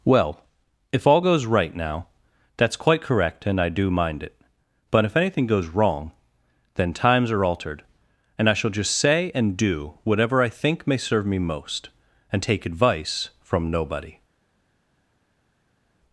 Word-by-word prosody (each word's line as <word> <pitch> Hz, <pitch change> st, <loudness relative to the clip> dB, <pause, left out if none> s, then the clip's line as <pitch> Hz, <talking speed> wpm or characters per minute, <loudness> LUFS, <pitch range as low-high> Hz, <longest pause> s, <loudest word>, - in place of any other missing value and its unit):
Well; -, -, +3 dB, 0.5 s
if -, -, -1 dB
all 145 Hz, +4 st, +7 dB
goes 175 Hz, -6 st, +2 dB
right 110 Hz, -9 st, +1 dB
now, 80 Hz, 0 st, -6 dB, 0.5 s
that's 120 Hz, -1 st, +2 dB
quite 160 Hz, 0 st, +3 dB
correct, 90 Hz, -, -1 dB
and 95 Hz, -3 st, 0 dB
I 85 Hz, -, +1 dB
do 95 Hz, +3 st, -1 dB
mind 85 Hz, -4 st, -2 dB
it; -, -, -14 dB, 0.5 s
but 110 Hz, -2 st, +5 dB
if 110 Hz, -, -2 dB
anything 165 Hz, -6 st, +1 dB
goes 100 Hz, -6 st, 0 dB
wrong, 80 Hz, -4 st, 0 dB, 0.6 s
then 90 Hz, -2 st, -1 dB
times 120 Hz, +5 st, +3 dB
are 100 Hz, -3 st, 0 dB
altered, 85 Hz, -5 st, -3 dB, 0.5 s
and 110 Hz, +1 st, +4 dB
I -, -, +6 dB
shall 105 Hz, +3 st, -1 dB
just 100 Hz, -1 st, 0 dB
say 160 Hz, +4 st, +3 dB
and 105 Hz, -7 st, 0 dB
do 80 Hz, -9 st, -2 dB
whatever 115 Hz, +4 st, +2 dB
I 125 Hz, -, +3 dB
think 150 Hz, +8 st, -2 dB
may 140 Hz, -2 st, +2 dB
serve 110 Hz, -3 st, -1 dB
me 100 Hz, -2 st, -1 dB
most, 80 Hz, -5 st, -5 dB, 0.4 s
and -, -, -1 dB
take -, -, -1 dB
advice 85 Hz, 0 st, 0 dB
from 85 Hz, -4 st, -2 dB
nobody. 80 Hz, -3 st, -5 dB
105 Hz, 155 wpm, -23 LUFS, 85-125 Hz, 0.6 s, all